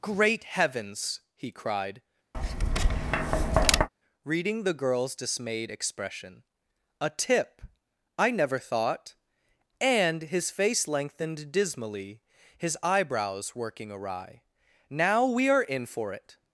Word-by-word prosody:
Great 215 +1 +3
Heavens!" 120 - -1
he - - -9
cried, 100 -1 -4 2.2
reading 185 +9 -1
the 190 -3 +1
girl's 130 -2 0
dismayed 115 -3 -3
expression. - - -6 0.6
"A - - 0
tip! - - +1 0.6
I 215 +6 +5
never 135 - +1
thought!" 115 -1 -2 0.6
and 185 -11 +4
His 175 +1 0
face 205 -1 +3
lengthened 150 +1 -4
dismally, 110 - -2 0.4
his 170 0 -1
eyebrows 125 - +1
working 110 -2 -8
awry. 95 -2 -9 0.5
"Now 195 - +4
we 255 +1 +3
are 275 -2 +6
in 130 - -3
for - - -6
it!" - - -13
145 Hz, 105 wpm, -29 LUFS, -, 2.2 s, are